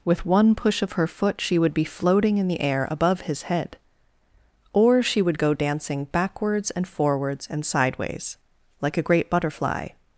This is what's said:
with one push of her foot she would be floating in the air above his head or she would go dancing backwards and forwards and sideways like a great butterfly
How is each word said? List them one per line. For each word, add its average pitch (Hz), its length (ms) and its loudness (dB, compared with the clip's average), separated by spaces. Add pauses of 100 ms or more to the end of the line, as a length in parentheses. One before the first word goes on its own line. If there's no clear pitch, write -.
with 170 220 0
one 214 300 6
push - 260 0
of 196 120 -4
her 165 140 0
foot - 320 -2
she 175 200 0
would 165 160 2
be 156 80 0
floating 202 540 2
in 196 100 0
the 180 140 -2
air 135 280 0
above 170 320 0
his - 220 -6
head - 340 -4 (920)
or 240 320 4
she - 180 0
would 170 160 2
go 151 160 2
dancing 147 520 -2
backwards 202 680 -4
and 180 160 -4
forwards 139 640 -2
and 151 140 -4
sideways - 720 -4 (440)
like 147 160 -2
a 165 60 0
great 170 260 2
butterfly - 600 -4 (280)